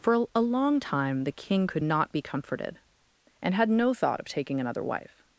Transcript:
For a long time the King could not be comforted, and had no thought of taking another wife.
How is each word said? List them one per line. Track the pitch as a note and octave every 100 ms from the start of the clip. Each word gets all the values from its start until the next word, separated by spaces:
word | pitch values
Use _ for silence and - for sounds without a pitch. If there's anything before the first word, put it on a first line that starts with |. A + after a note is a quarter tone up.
For | - A#3 A#3
a | A#3
long | A#3 B3 C#4+ D4
time | - C#3 C3+ C3+
the | C3+
King | - - G3 F#3
could | D#3+
not | D3+ D#3 -
be | D3+
comforted, | - C#3+ - B2+ - - _ _ _ _ _ _
and | F#3
had | F#3+ A3+
no | A3 B3
thought | B3+ C#3+ -
of | -
taking | - C#3 C#3
another | B2 -
wife. | - - - _ _